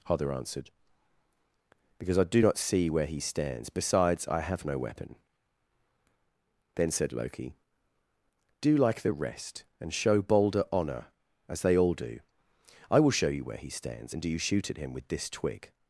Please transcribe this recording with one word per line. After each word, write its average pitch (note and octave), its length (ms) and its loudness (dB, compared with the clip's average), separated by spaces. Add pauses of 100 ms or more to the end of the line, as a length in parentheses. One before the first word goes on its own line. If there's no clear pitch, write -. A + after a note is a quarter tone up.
Hother D2 280 0
answered, C2 360 -10 (1300)
"Because F#2 200 2
I F#2+ 60 6
do A#2 180 4
not G#2+ 160 6
see F2+ 320 0
where D#2 180 0
he D2+ 120 -6
stands; C2+ 500 -6
besides F2 600 0
I D#2+ 120 0
have F2 240 -6
no C#2+ 140 -4
weapon." - 380 -10 (1600)
Then E2+ 160 0
said - 200 -2
Loki, B1 440 -8 (1040)
"Do D3+ 160 4
like A#2 260 2
the A2 100 2
rest - 520 -8 (160)
and D#2+ 120 -8
show G#2 300 4
Balder G2+ 500 4
honour, D2 340 -2 (420)
as - 140 -6
they F2+ 140 6
all F2+ 180 4
do. A#1 260 -10 (680)
I C3 100 6
will D3 100 4
show D#2+ 180 0
you C#2+ 160 -4
where A1 120 -10
he C2+ 140 -12
stands, A#1 440 -10
and D#2 100 -6
do E2+ 60 -2
you E2 100 -2
shoot G2+ 320 0
at - 80 -8
him C2+ 140 -8
with B1+ 160 -10
this - 220 -6
twig." - 420 -8 (180)